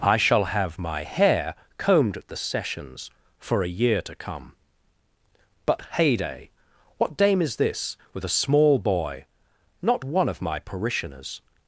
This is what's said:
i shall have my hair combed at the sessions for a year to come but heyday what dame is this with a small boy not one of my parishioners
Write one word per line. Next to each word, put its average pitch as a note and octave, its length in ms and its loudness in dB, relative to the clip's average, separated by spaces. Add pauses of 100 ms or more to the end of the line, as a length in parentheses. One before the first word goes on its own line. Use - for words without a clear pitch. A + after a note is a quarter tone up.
i G#2+ 160 4
shall A2 280 4
have F#2 340 -2
my D#2+ 240 -4
hair F#2+ 500 2 (240)
combed C#3 400 2
at - 100 -14
the - 80 -10
sessions - 760 -8 (280)
for G#2+ 220 0
a F2+ 60 0
year G2 340 2
to - 140 -12
come C2+ 380 -12 (1120)
but - 160 2 (120)
heyday F#2 560 0 (480)
what - 200 0
dame G3+ 240 4
is D3 160 -2
this - 400 -2 (160)
with F#2 120 -6
a F2+ 40 -4
small D3 500 4
boy E2+ 460 -2 (580)
not G#3+ 220 0
one D3 260 0
of F2+ 140 -4
my D#2+ 160 -2
parishioners F2 840 -6 (260)